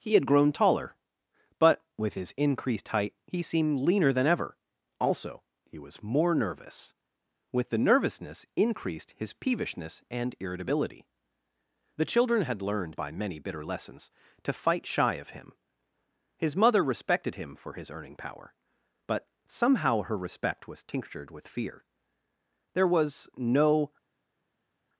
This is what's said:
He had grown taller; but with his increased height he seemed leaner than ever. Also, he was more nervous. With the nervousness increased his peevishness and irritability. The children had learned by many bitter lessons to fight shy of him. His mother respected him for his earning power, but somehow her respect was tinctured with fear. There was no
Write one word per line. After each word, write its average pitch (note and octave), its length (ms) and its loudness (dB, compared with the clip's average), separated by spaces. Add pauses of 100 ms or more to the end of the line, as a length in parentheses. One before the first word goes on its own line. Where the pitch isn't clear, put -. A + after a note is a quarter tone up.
He G#3+ 140 2
had D#3+ 100 8
grown C#3+ 260 6
taller; C#3+ 460 2 (640)
but D#3+ 200 8 (160)
with G#2+ 200 -2
his - 200 -6
increased C3+ 520 0
height G#2 260 0 (140)
he F3 160 -4
seemed D#3 360 0
leaner D#3+ 320 4
than B2+ 140 2
ever. C#3+ 320 0 (420)
Also, - 440 -2 (260)
he E2 80 -14
was C#2+ 240 -14
more D3 320 2
nervous. - 640 -4 (560)
With B2 180 -2
the A2+ 80 0
nervousness C3+ 800 0
increased - 600 -2
his - 180 -6
peevishness F#2 760 -6
and B2 300 -4
irritability. F#2 680 -4 (920)
The D3+ 120 -2
children A#3 340 2
had A#2 200 -4
learned F#2+ 340 -2
by D2 160 -6
many E2+ 300 -6
bitter D#2 240 -8
lessons - 440 -8 (360)
to C#3 80 -2
fight - 340 -2
shy A#2+ 280 2
of D2 160 -12
him. - 220 -16 (840)
His D3+ 180 -2
mother G#3 300 4
respected C#3 500 -2
him D2 220 -10
for D2 160 -12
his E2+ 180 -10
earning D2+ 240 -12
power, - 400 -14 (500)
but - 220 -2 (200)
somehow D3+ 560 2
her G#2+ 140 -2
respect - 520 -6
was - 160 -12
tinctured D2+ 440 -8
with D2+ 180 -16
fear. - 360 -8 (920)
There F#3 140 2
was D#3+ 480 0
no D3 560 2 (1080)